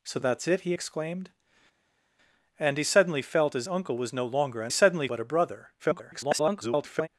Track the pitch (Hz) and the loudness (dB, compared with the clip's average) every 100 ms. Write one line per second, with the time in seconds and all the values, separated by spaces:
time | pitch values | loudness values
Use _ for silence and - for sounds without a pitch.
0 | - 135 127 120 - 185 175 175 - 160 | -8 -4 -2 -2 0 -2 -2 -6 -6 -8
1 | 156 180 185 _ _ _ _ _ _ _ | -6 -8 -12 _ _ _ _ _ _ _
2 | _ _ _ _ _ _ 151 143 147 208 | _ _ _ _ _ _ 0 0 4 4
3 | 180 147 - 165 147 131 120 185 180 120 | 4 0 0 2 2 0 -2 -4 -4 -4
4 | 123 131 123 139 143 117 113 - 196 170 | -2 -4 -2 0 -2 -4 -4 4 4 4
5 | 135 117 117 156 175 104 - _ 156 - | -2 -4 0 0 0 -2 -16 _ -2 -2
6 | - - 127 - 151 208 110 143 - - | -6 -6 -2 2 2 0 0 -2 0 -4
7 | 160 | -4